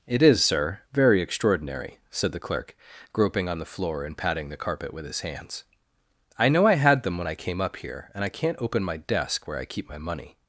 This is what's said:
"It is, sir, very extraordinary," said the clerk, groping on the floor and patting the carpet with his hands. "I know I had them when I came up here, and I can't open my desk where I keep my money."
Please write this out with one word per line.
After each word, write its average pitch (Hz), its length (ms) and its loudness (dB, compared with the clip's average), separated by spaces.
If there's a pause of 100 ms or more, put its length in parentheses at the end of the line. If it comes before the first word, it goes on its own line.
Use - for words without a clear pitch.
"It 123 140 2
is, 143 220 8
sir, 80 380 0 (100)
very 127 300 6
extraordinary," 80 760 -2 (100)
said - 220 -2
the 80 80 -8
clerk, - 360 -8 (380)
groping 98 340 2
on 85 120 -4
the - 60 -6
floor 80 380 -4
and 76 140 -10
patting 80 320 -2
the 73 80 -10
carpet - 360 -6
with 78 120 -10
his - 160 -8
hands. 82 420 -10 (760)
"I 123 120 2
know 170 160 4
I 214 80 6
had 143 300 4
them 87 140 -4
when 87 100 -4
I 80 80 -4
came 90 260 -4
up 95 160 -2
here, - 380 -12
and 98 100 -4
I 101 60 -2
can't 165 320 -4
open 113 240 -2
my 82 120 -4
desk - 540 -4
where 76 100 -6
I 67 80 -6
keep - 240 -8
my 76 80 -12
money." 80 400 -8 (120)